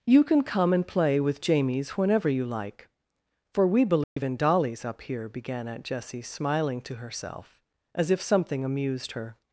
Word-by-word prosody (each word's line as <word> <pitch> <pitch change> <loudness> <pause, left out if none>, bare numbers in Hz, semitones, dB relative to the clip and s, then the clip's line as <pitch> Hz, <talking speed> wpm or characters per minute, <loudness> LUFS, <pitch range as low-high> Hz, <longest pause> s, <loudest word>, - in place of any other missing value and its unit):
You 275 +4 +9
can 295 -1 +4
come 185 -8 +2
and 180 0 +2
play 150 -6 +2
with 145 0 -1
Jamie's 140 -4 +1
whenever 200 -1 +2
you 130 -3 +1
like, 110 -4 -8 0.6
for 195 -2 +4
we 225 +8 +5
believe 150 - 0
in 130 -2 -2
dollies 150 -7 +2
up 115 -1 -8
here," 120 -5 -7
began 120 +1 -8
Aunt 115 0 -9
Jessie, 125 -1 -7
smiling 145 +1 -2
to 130 - -9
herself 120 0 -11 0.3
as 170 -1 -1
if 190 -1 +3
something 160 -9 +1
amused 135 -1 -3
her. 115 -2 -9
140 Hz, 175 wpm, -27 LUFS, 125-180 Hz, 0.6 s, You